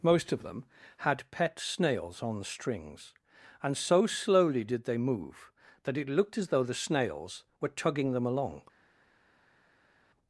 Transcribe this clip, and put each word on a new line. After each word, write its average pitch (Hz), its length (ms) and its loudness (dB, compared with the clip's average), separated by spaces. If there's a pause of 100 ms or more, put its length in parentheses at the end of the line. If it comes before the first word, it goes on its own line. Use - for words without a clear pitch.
Most 170 300 4
of 131 100 -2
them 92 240 -10 (320)
had 139 340 0
pet - 280 -2
snails 113 640 -2
on 110 200 -4
strings, 78 680 -8 (480)
and 143 160 -2
so 185 300 4
slowly 175 560 4
did 117 220 -4
they 117 120 0
move 117 540 -4 (320)
that 135 140 -4
it 139 120 -4
looked 165 280 0
as 196 100 -2
though 135 160 4
the 120 100 -2
snails 98 720 -2 (140)
were 147 100 -4
tugging 143 440 0
them 123 140 0
along. 120 360 -4 (1700)